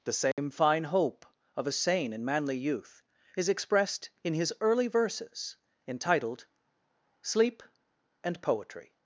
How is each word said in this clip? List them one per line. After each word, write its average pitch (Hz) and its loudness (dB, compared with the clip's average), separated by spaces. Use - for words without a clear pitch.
The 120 -4
same 139 -2
fine 156 2
hope 156 0
of 135 -4
a 143 -2
sane 170 0
and 110 -6
manly 139 -2
youth 127 -4
is 180 0
expressed 196 0
in 170 0
his 160 0
early 233 4
verses - -2
entitled 127 -2
"Sleep 226 2
and 175 -4
Poetry." 104 -2